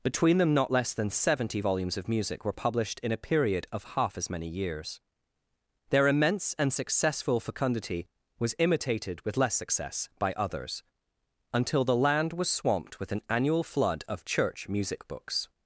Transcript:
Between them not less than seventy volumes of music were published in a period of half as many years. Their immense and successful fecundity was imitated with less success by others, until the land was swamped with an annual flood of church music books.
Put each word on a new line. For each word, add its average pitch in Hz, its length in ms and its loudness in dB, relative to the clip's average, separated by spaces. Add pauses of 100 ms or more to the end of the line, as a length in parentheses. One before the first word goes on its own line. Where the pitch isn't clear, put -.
Between 165 360 4
them 165 140 6
not 135 180 4
less 127 240 0
than 104 160 0
seventy 113 500 0
volumes 95 400 0
of 92 120 -6
music 113 360 -2
were 104 80 0
published 113 460 2
in 113 120 -2
a 113 60 2
period 113 560 2
of - 220 -8
half 113 220 0
as 85 120 -4
many 82 180 -4
years. 82 540 -6 (880)
Their 139 180 4
immense 151 520 2
and 139 120 2
successful - 680 0
fecundity 110 680 -2 (320)
was 117 200 -2
imitated 131 680 0
with 107 120 -2
less 131 180 2
success - 540 -4 (100)
by 95 140 0
others, 78 500 -6 (720)
until 123 320 2
the 123 100 4
land 147 380 2
was 175 160 -4
swamped - 500 -2
with 98 120 -6
an 104 180 -2
annual 143 340 2
flood 92 440 0
of - 180 -8
church - 440 -2
music 101 380 -4
books. - 420 -8 (160)